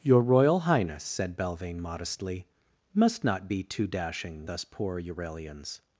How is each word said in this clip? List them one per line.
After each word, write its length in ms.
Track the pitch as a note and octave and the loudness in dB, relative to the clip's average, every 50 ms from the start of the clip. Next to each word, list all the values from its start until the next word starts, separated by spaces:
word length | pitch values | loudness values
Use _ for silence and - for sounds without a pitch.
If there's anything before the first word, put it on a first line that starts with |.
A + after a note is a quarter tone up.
| _ | _
"Your 180 | C#3 B2+ B2 | 8 6 8
Royal 400 | A#2+ A#2+ B2+ B2+ C#3 D3 E3 F#3 | 8 8 6 8 8 6 4 2
Highness," 420 | E3 F3 E3 B2+ F#2+ E2 D2+ D2+ - | 4 4 4 4 2 0 -4 -8 -10
said 320 | - - - G2 F2+ F2 | -8 -4 -4 -4 -4 -4
Belvane 440 | - F#2+ F2+ F2 E2 F#2 F2 E2+ E2+ | -4 -4 -4 -4 -6 -8 -8 -6 -6
modestly, 680 | E2+ E2 E2 E2+ E2+ - - - G2 F#2+ F#2 F#2 F#2 _ _ _ _ _ _ _ _ _ _ | -6 -8 -8 -8 -8 -8 -8 -6 -6 -6 -6 -8 -10 _ _ _ _ _ _ _ _ _ _
"must 300 | G3+ A3+ A#3 A3+ - - | 2 2 2 2 2 0
not 260 | B2 F#2+ F#2 F#2 | 0 0 0 -2
be 160 | F#2 G2+ F#2+ F#2+ | -4 -4 -4 -4
too 220 | _ - - G#2+ | _ -4 -4 -2
dashing 640 | F#2+ - F#2 E2+ E2 E2 - - F2 D#2+ D#2 D#2 E2+ | -2 -2 -4 -4 -4 -6 -8 -10 -10 -10 -10 -10 -8
us 140 | F2 E2+ - | -8 -8 -10
poor 360 | _ - - G#2+ F#2+ F2+ F2+ | _ -8 -6 -6 -4 -4 -6
Euralians." 800 | E2+ F2 E2+ F2+ F2 E2 D#2+ E2 D#2+ D2+ D2 D2 D2 - - - _ _ _ | -6 -8 -8 -8 -8 -8 -8 -10 -10 -12 -12 -14 -14 -14 -14 -16 _ _ _